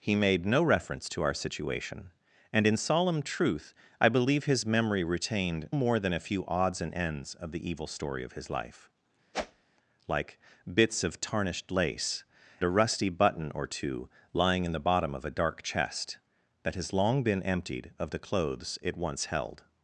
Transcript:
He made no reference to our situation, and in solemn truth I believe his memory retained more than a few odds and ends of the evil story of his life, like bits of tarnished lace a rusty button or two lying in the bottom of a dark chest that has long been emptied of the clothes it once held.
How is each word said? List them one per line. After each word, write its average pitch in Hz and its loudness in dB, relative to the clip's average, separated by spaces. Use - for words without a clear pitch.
He 107 2
made 98 4
no 127 4
reference 92 2
to - -4
our 73 2
situation, - -6
and 107 4
in 110 6
solemn 160 2
truth 120 0
I 117 8
believe 131 4
his 127 2
memory 110 2
retained 85 -2
more 120 2
than 92 2
a 78 -4
few 95 -2
odds 90 0
and 82 -4
ends 78 -4
of 82 -10
the 85 -6
evil 78 -4
story 67 -6
of 60 -12
his - -12
life, 60 -8
like 73 -2
bits 110 4
of 82 -4
tarnished 98 -4
lace - -2
a 90 2
rusty 101 2
button 85 2
or 76 -4
two 65 -6
lying 90 4
in 85 -2
the 76 -4
bottom 87 2
of 67 -8
a 76 -6
dark 80 -2
chest - -4
that 82 -2
has 87 -6
long 110 2
been 98 2
emptied 87 -4
of 82 -4
the 87 -4
clothes 76 -4
it 82 -4
once 80 -4
held. 64 -6